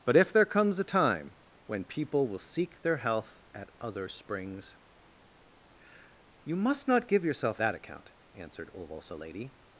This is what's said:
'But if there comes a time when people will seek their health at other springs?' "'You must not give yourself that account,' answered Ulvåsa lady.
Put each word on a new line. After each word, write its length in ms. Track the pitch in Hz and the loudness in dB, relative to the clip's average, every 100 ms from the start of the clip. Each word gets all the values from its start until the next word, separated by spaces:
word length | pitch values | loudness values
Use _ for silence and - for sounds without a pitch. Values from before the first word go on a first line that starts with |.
'But 120 | - | 8
if 180 | 139 185 | 6 8
there 120 | 220 | 4
comes 340 | 208 208 208 185 | 4 4 2 0
a 40 | |
time 520 | 190 190 143 87 71 - - - | 0 4 4 2 -4 -18 -20 -20
when 180 | - 107 | -6 -6
people 440 | 90 - 147 143 127 | -6 -6 -2 0 0
will 120 | 95 | -4
seek 420 | - - 175 - | -6 -4 -4 -4
their 160 | 165 156 | -2 0
health 440 | 120 110 - - - | 0 -2 -4 -20 -20
at 160 | - 98 - | -16 -16 -10
other 300 | 117 101 92 | -8 -8 -8
springs?' 680 | - - 101 95 98 - - - - - - - - - - - - - - - - - - | -10 -8 -8 -8 -12 -14 -20 -20 -20 -20 -20 -20 -20 -20 -20 -20 -20 -20 -20 -20 -20 -20 -16
"'You 120 | 147 | -6
must 320 | 175 220 277 - | -2 0 0 4
not 200 | 247 240 | 2 4
give 160 | 202 | 2
yourself 380 | 170 - 120 104 | 2 0 -2 0
that 180 | 110 | 0
account,' 380 | 87 - - - - - | -2 -12 -16 -18 -20 -20
answered 380 | 101 85 - 82 | -16 -14 -12 -14
Ulvåsa 460 | 98 80 78 - 80 | -12 -12 -12 -10 -12
lady. 360 | 80 82 131 - - | -10 -10 -12 -16 -20